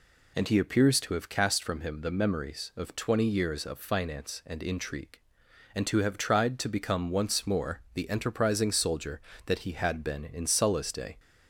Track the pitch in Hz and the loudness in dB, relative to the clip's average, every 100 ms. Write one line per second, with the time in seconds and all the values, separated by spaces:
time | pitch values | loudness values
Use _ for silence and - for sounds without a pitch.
0 | _ _ _ - 98 104 87 120 135 131 | _ _ _ -4 4 4 4 6 6 6
1 | - 85 - - 98 - - 80 80 76 | 0 -4 -2 0 2 2 -2 -4 -6 -4
2 | 82 92 104 85 71 - - - 87 - | -2 2 2 0 -4 -10 -12 -8 -8 -6
3 | - 110 113 101 85 73 - - - 101 | 0 2 4 2 0 -2 -6 -10 -2 -2
4 | 87 73 - - - 82 85 90 - 71 | -2 -6 -10 -12 -8 -6 -4 -4 -4 -8
5 | - - _ _ _ - - 101 101 110 | -10 -20 _ _ _ -20 -8 -4 2 2
6 | 101 101 - 107 120 127 113 104 - 92 | 2 -2 2 4 4 -2 -4 -4 0 -2
7 | 87 92 104 - - 92 71 87 - - | 2 0 0 -2 0 0 0 -6 -6 -6
8 | - 107 123 - 110 107 107 - 90 80 | -2 -2 -2 2 2 4 2 2 0 0
9 | 73 73 - - - 92 92 80 87 80 | -4 -10 -14 -18 -2 -2 -2 0 0 0
10 | 76 71 76 85 80 - 107 85 69 - | -4 -4 -6 -6 0 2 4 2 -2 -8
11 | 58 - - _ | -10 -12 -20 _